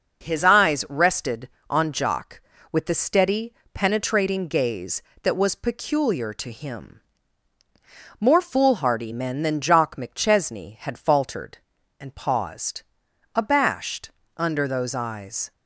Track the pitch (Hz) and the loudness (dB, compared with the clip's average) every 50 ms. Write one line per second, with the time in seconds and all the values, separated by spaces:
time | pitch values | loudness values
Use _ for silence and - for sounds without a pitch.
0 | _ _ _ _ - 160 165 151 170 185 202 208 196 170 147 135 - - 147 143 | _ _ _ _ -6 -4 -4 4 6 6 8 8 6 4 2 -2 -4 -8 0 2
1 | 170 185 - - - 139 117 113 120 - _ _ _ _ 143 156 160 156 143 - | 2 2 2 0 -4 -4 -6 -6 -8 -18 _ _ _ _ 0 0 0 0 -2 -2
2 | 139 117 85 62 - _ - - _ _ _ _ - _ - 160 - - 170 - | -2 0 -2 -2 -6 _ -20 -20 _ _ _ _ -14 _ -4 -2 -2 0 -4 -4
3 | - - - 202 185 180 202 220 226 233 _ _ _ _ _ - 202 - 208 214 | -4 0 2 2 2 2 0 -4 -4 -8 _ _ _ _ _ -2 0 0 0 0
4 | 208 - 226 208 196 190 190 190 185 147 165 151 127 120 113 92 90 95 - - | -2 0 0 0 2 0 -2 -4 -4 0 0 0 0 0 -2 -4 -8 -8 -10 -10
5 | _ _ _ - - 196 123 175 196 196 - _ - 240 220 - - - 294 302 | _ _ _ -2 -2 -2 2 2 0 0 0 _ -4 -4 -4 -4 -6 -4 -2 0
6 | 302 254 185 131 117 107 104 - - 123 107 - 151 143 123 101 69 - - - | 0 0 0 -2 -4 -6 -6 -8 -10 -10 -10 -10 -10 -8 -8 -8 -12 -16 -20 -20
7 | _ _ _ _ _ _ _ _ _ _ _ _ _ _ _ _ _ _ - - | _ _ _ _ _ _ _ _ _ _ _ _ _ _ _ _ _ _ -20 -20
8 | - - - _ 202 240 302 359 349 - - 262 269 269 247 170 139 127 117 113 | -20 -20 -8 _ 4 6 6 6 4 2 0 4 4 4 4 4 2 0 2 0
9 | 117 110 110 117 127 127 127 143 160 156 156 147 123 156 175 165 156 - - - | -2 -6 -6 -6 -4 -4 -4 -2 -2 0 -2 -2 4 4 6 6 6 2 -4 -12
10 | 127 - _ - - 220 214 202 160 - 117 101 82 98 110 _ - 143 123 - | -12 -12 _ -4 2 2 2 2 2 -2 -10 -10 -12 -12 -16 _ -10 -10 -10 -4
11 | _ - 147 143 131 - - 95 65 - - _ _ _ _ _ _ _ _ _ | _ 2 2 2 2 -2 -8 -12 -12 -12 -18 _ _ _ _ _ _ _ _ _
12 | 139 135 _ - - 151 131 113 98 78 - - - - - - _ _ _ _ | -16 -16 _ -6 -2 -2 0 0 -2 -4 -8 -10 -10 -10 -10 -12 _ _ _ _
13 | _ _ _ _ _ _ _ 233 214 - 285 285 262 175 98 - - - - - | _ _ _ _ _ _ _ -4 0 2 0 2 2 0 -2 -4 -8 -10 -10 -10
14 | - - _ _ _ _ _ - 165 165 156 147 143 135 131 131 127 120 127 127 | -12 -18 _ _ _ _ _ -4 -2 -2 0 0 -2 -2 -2 -2 -4 -4 -4 -6
15 | 117 117 110 104 98 98 - - - - _ _ _ | -6 -6 -8 -10 -12 -12 -10 -10 -10 -10 _ _ _